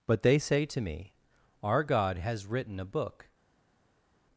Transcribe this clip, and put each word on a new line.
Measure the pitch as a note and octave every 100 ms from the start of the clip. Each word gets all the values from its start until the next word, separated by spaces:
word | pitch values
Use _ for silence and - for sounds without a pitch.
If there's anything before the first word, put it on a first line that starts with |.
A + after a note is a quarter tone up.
| -
But | A2+
they | B2 D3
say | - C#3+
to | D3+ -
me, | G2 D#2 G2 _ _ _ _ _
our | G#2 B2
God | D3 B2 F#2+ F#2
has | F2 A2+ G2+
written | B2 A2+ F#2+
a |
book. | F#2+ D#3 G#2+ - - _ _ _ _ _ _ _ _ _ _